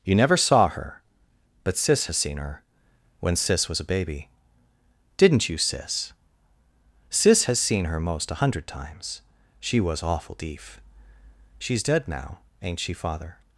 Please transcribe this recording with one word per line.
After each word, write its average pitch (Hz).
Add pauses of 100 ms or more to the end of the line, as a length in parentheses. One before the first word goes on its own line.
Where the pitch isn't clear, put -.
You 95
never 139
saw 117
her, - (600)
but 92
Sis -
has 82
seen 71
her, 71 (560)
when 90
Sis -
was 82
a -
baby 82 (880)
didn't 160
you, 80
Sis! - (960)
Sis -
has 123
seen 98
her 80
most 82
a 80
hundred 127
times. - (380)
She -
was 85
awful 82
deef - (800)
she's 120
dead 151
now. 69 (220)
Ain't 87
she, -
father!" 80 (200)